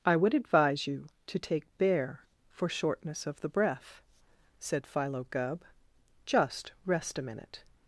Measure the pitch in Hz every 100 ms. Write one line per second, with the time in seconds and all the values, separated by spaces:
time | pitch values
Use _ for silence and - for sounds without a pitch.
0 | - 170 196 285 - 160 147 143 - 139
1 | 143 _ - 185 - 156 - _ 190 175
2 | 131 160 - _ _ - 175 - 160 -
3 | 160 151 - 143 156 196 208 127 - -
4 | _ _ _ _ _ _ - 147 - 147
5 | 139 131 127 131 127 170 - - _ _
6 | _ _ - 254 143 - - - 185 170
7 | - - 131 110 - - - _